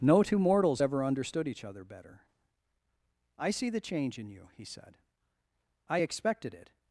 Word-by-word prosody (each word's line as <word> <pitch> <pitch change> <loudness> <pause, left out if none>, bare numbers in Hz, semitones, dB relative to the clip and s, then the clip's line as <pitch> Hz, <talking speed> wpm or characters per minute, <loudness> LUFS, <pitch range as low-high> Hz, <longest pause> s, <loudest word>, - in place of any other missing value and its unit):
No 165 +10 +8
two 210 0 +1
mortals 180 -6 +4
ever 140 -1 +1
understood 135 +3 -2
each 115 -3 -9
other 100 -1 -14
better. 95 - -21 1.1
"I 195 - -1
see 245 +3 -2
the 225 -2 -3
change 140 - -4
in 110 -3 -12
you," 95 -2 -20
he - - -18
said. - - -15 0.9
"I 170 +2 +1
expected 215 - -2
it. 85 -1 -21
145 Hz, 165 wpm, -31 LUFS, 120-195 Hz, 1.1 s, No